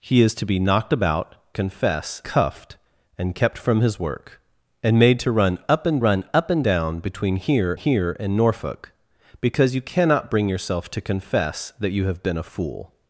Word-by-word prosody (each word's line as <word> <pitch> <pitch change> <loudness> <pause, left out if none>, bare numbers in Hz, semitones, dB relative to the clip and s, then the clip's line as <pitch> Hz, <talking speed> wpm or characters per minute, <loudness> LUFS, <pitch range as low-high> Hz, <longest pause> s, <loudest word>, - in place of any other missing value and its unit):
He 125 -2 +4
is 110 -1 +5
to 115 - -5
be 100 -3 0
knocked 95 +4 +2
about, - - 0 0.2
confess 95 -1 -3
cuffed, - - -2 0.4
and 90 +1 -4
kept 115 +4 +1
from 115 -3 +2
his 115 -4 +1
work, 80 -6 -8 0.4
and 110 +1 +4
made 120 +1 +7
to 125 - 0
run 95 -5 +2
up 155 +2 +3
and 155 -6 +1
run 100 -6 +2
up 165 +3 +3
and 160 -5 +1
down 85 -4 0
between 95 +1 -3
here 95 -3 0
here 95 - 0
and 100 -1 -2
Norfolk, 115 0 -1 0.5
because 125 +2 +3
you 130 - -1
cannot 155 +2 +2
bring 105 -3 +1
yourself 95 -2 -3
to - - -5
confess 95 -1 -3
that 100 -3 -2
you 100 0 -1
have 95 -2 -3
been 95 -3 -2
a 80 - -5
fool." 80 - -8
105 Hz, 190 wpm, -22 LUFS, 95-120 Hz, 0.5 s, made